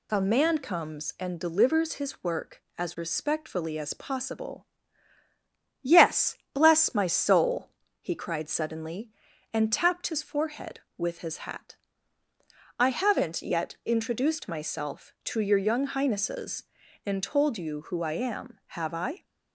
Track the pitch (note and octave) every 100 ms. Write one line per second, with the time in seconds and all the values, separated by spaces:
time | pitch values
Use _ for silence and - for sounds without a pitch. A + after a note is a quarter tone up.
0 | _ G#3 F#3+ A#3+ D#4+ D#4 - F3 D#3 D3+
1 | - - F#3 F3 F3 E3+ B3+ D#4+ D#4+ -
2 | C#4 - F3+ E3 - - _ - E3+ -
3 | E3+ - - D#4 D#4 F#3 D#3+ D#3 D3 -
4 | - C4 - D#3 - - _ _ _ _
5 | _ _ _ _ _ _ _ _ B3+ E4+
6 | A#3+ - - - _ C4+ D#4+ D#4 - G#3
7 | F#3 - - F3+ D#3+ F3 - _ _ _
8 | - E3 - D#3 D3+ - D#3 D#3+ D#3+ F3
9 | A#3 _ _ _ _ A3+ A3 - F4 F4+
10 | - D#4 - C#4+ D#4 D#4 - - _ -
11 | E3+ E3+ E3 - - - _ - _ _
12 | _ _ _ _ _ - - - B3+ B3+
13 | G4+ F4+ E3 E3 - E3+ - - - A3+
14 | A3 A3 C#4 D#4 - D#3+ D#3 - D3 -
15 | - _ - A3+ G3+ G3+ G3 A#3+ C4+ C4+
16 | C#4 G#3 - - - - - _ - -
17 | - G3 - C#4+ D4+ A3 D#3+ D3+ - E3+
18 | D#3+ D#3+ E3 F#2 - - _ - D#3+ E3
19 | F#3+ F#4+ _ _ _